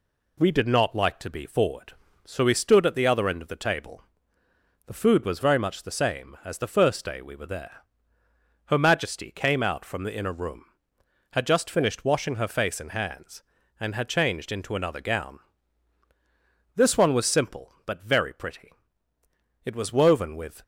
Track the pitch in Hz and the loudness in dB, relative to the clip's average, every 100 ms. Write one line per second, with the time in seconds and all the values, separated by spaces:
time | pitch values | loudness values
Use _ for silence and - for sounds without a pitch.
0 | _ _ _ _ 175 151 117 123 110 107 | _ _ _ _ 2 4 2 2 2 2
1 | 95 - 95 78 69 - 95 64 - - | 0 0 -12 -12 -4 0 0 -2 -18 -20
2 | _ _ - - 123 120 - 208 175 131 | _ _ -12 0 2 2 6 6 6 2
3 | 127 117 98 85 82 - 113 82 71 - | 2 2 0 -2 -8 -6 -4 -4 -8 -20
4 | _ _ _ _ _ _ _ _ - - | _ _ _ _ _ _ _ _ -18 0
5 | 220 196 101 87 139 139 98 - - - | 4 4 2 0 2 2 0 -6 -10 -2
6 | 135 71 65 71 92 85 120 - 160 - | -2 -2 -12 -16 -14 -8 -2 2 2 2
7 | - 67 65 71 80 92 65 - _ _ | -10 -12 -12 -14 -10 -10 -10 -20 _ _
8 | _ _ _ _ _ _ _ 147 156 165 | _ _ _ _ _ _ _ 2 4 2
9 | - - - - 139 143 110 78 - 95 | 0 -10 -12 -4 -2 0 0 -4 -8 -8
10 | 98 107 98 85 87 - _ _ _ _ | -6 -6 -6 -6 -8 -8 _ _ _ _
11 | _ _ _ - 123 165 - 175 120 - | _ _ _ -4 0 0 0 0 0 -2
12 | 131 143 - 117 110 - 101 - 80 107 | -2 -2 -2 -4 -2 0 -2 -4 -8 -6
13 | 95 67 - - _ _ _ _ 107 113 | -6 -8 -18 -20 _ _ _ _ -8 -6
14 | 120 - 147 85 - 101 - 101 90 73 | -4 0 0 -2 -6 -8 -4 -4 -4 -6
15 | 98 113 67 69 _ _ _ _ _ _ | -4 -4 -4 -16 _ _ _ _ _ _
16 | _ _ _ _ _ _ _ - 247 - | _ _ _ _ _ _ _ 2 2 6
17 | 170 127 - 160 127 - 65 _ - 92 | 4 4 2 0 -2 -10 -20 _ -10 -10
18 | 101 127 76 - 87 - - _ _ _ | 0 0 0 -8 -12 -12 -20 _ _ _
19 | _ _ _ _ _ _ - 113 101 120 | _ _ _ _ _ _ -10 -6 -2 4
20 | 160 147 82 78 78 - | 6 4 0 -8 -12 -14